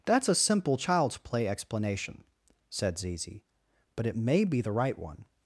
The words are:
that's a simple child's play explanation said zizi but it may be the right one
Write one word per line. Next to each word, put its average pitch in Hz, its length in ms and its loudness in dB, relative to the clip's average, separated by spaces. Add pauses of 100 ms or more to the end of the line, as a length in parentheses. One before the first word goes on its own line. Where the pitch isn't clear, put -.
that's 240 240 4
a 180 60 4
simple 180 420 2
child's 165 400 2
play 117 300 -2
explanation 101 760 -4 (460)
said 90 280 -2
zizi 90 460 -8 (520)
but 117 120 -2
it 113 80 -2
may 131 300 2
be 143 160 0
the 107 100 -4
right 120 260 0
one 80 280 -14 (200)